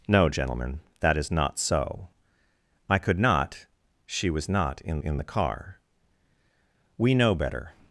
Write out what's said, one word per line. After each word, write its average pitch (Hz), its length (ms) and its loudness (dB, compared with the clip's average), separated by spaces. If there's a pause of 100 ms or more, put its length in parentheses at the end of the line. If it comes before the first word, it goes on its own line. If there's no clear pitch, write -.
"No, 95 220 6
gentlemen, 65 520 -4 (180)
that 78 180 2
is 73 140 -4
not 76 260 0
so. - 520 -4 (800)
I 98 80 4
could 92 220 0
not 98 460 0 (400)
she - 240 -4
was 78 200 -4
not 87 320 -4
in 78 180 -4
in 71 180 -4
the 71 80 -6
car." 87 560 -6 (1160)
"We 123 160 4
know 120 200 4
better. 65 420 -6 (140)